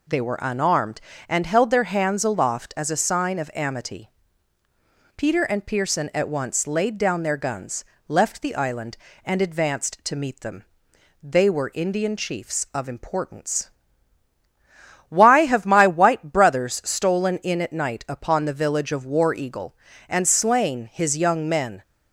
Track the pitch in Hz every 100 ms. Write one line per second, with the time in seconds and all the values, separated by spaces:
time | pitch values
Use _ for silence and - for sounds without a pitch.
0 | _ 151 120 120 131 123 160 165 110 110
1 | - - - 170 170 220 247 247 190 196
2 | 190 202 214 202 127 117 - - 151 151
3 | - 180 180 185 151 - 143 131 - 90
4 | - _ _ _ _ _ _ _ _ _
5 | _ - 294 320 - 208 - 208 196 -
6 | 151 156 139 147 123 - - 156 208 208
7 | 202 175 160 147 139 104 92 - - _
8 | - 156 220 - 294 143 131 120 113 -
9 | - - - 185 190 160 151 139 - -
10 | - 143 139 - 113 95 _ _ _ _
11 | _ _ 143 175 196 156 131 - 175 208
12 | 214 214 - 123 - - - 139 131 120
13 | - 190 160 104 - - - _ _ _
14 | _ _ _ _ _ _ _ - - -
15 | _ 160 220 277 311 240 190 196 196 160
16 | 202 254 151 190 190 131 123 - - -
17 | 196 180 185 180 185 175 170 160 139 113
18 | - 139 - 156 151 139 151 151 143 143
19 | 131 147 160 - 127 107 90 _ _ -
20 | - 180 185 - 220 247 190 127 113 -
21 | 160 147 170 165 156 160 123 95 _ _
22 | _